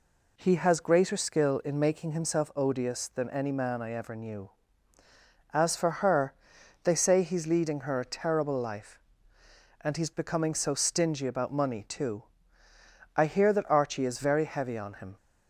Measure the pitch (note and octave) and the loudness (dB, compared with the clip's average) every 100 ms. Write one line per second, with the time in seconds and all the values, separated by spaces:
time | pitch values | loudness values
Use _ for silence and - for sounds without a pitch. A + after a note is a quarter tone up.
0 | _ _ _ _ F#3 F3 F3+ E3 - E3+ | _ _ _ _ 2 4 4 2 4 4
1 | F#3+ G3 - D#3 C#3+ C#3 D3 C#3+ D3 D#3 | 4 -2 -2 2 2 0 -2 0 0 0
2 | E3 D#3 D#3+ D#3+ D3 C#3+ C3+ C3 B2 A#2+ | -6 -4 -2 -2 -2 -2 0 0 -4 -4
3 | - - B2 C#3 C#3 C3+ B2+ A#2+ A2+ A#2 | -8 -6 -4 -4 -4 -2 -2 -4 -6 -8
4 | A2 A2 A2+ G#2 G2 _ _ _ _ _ | -8 -10 -10 -10 -12 _ _ _ _ _
5 | _ _ _ _ _ D3+ E3 - E3+ E3 | _ _ _ _ _ 2 2 2 -2 2
6 | G3+ D#3 C3+ _ _ - - _ - E3 | 2 4 0 _ _ -20 -20 _ 0 2
7 | - F#3 E3+ F3+ D#3 E3+ D#3+ D3 C3+ C3 | 4 4 2 -4 0 0 0 -4 -4 -4
8 | B2 - E3+ D#3+ D3 C3+ A#2 G#2 - - | -4 -6 -2 0 0 -2 -4 -8 -14 -20
9 | _ _ _ _ _ - _ _ D3+ D3+ | _ _ _ _ _ -20 _ _ -6 -2
10 | D#3+ - - E3 D#3+ D#3 - C#3 - - | -4 -4 -2 0 0 0 -2 0 0 2
11 | E3 D3 C3 B2+ B2 C#3+ C#3 A2+ - - | 0 0 -4 -2 -4 -2 -2 -4 -10 -6
12 | C3+ G#2 - _ _ _ _ - - _ | -6 -6 -12 _ _ _ _ -20 -20 _
13 | - - D#3 G3 G3+ G3+ - D3+ C#3+ - | -4 0 2 4 4 4 4 4 4 -2
14 | B2+ A#2+ C#3+ D3+ D3+ D3 B2+ A2+ G2+ G2 | -4 0 0 2 0 -4 -4 -6 -8 -12
15 | F#2+ F#2+ _ _ | -16 -18 _ _